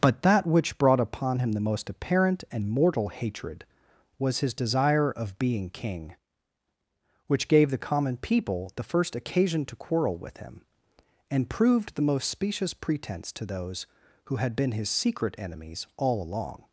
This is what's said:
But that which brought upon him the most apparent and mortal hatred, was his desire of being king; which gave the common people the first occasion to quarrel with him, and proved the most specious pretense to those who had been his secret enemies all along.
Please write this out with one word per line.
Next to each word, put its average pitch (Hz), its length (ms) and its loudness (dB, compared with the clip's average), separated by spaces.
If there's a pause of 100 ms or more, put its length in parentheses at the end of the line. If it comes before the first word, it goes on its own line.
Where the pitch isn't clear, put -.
But - 220 4
that 196 240 6
which 160 320 2
brought 131 200 6
upon 127 380 0
him 123 140 0
the 104 100 -2
most 107 260 -2
apparent 185 640 0
and 101 180 -4
mortal 127 400 2
hatred, - 560 -8 (520)
was 131 220 0
his 127 160 -2
desire 135 560 2
of 101 300 -6
being 113 320 0
king; 82 440 -8 (1120)
which - 220 0
gave 151 220 6
the 131 140 -4
common 139 320 0
people 101 600 -2
the 120 80 -6
first - 320 0
occasion 165 480 0
to 120 120 -12
quarrel 139 400 -2
with - 200 -12
him, - 280 -16 (640)
and 135 220 0
proved 233 460 2
the 147 60 0
most 143 280 0
specious 196 420 -4
pretense - 600 -6
to - 120 -8
those 92 420 -6 (400)
who 135 100 -4
had 113 180 -2
been 131 180 0
his 107 160 -4
secret 226 480 -2
enemies 82 500 -10 (100)
all 123 260 0
along. 87 500 -8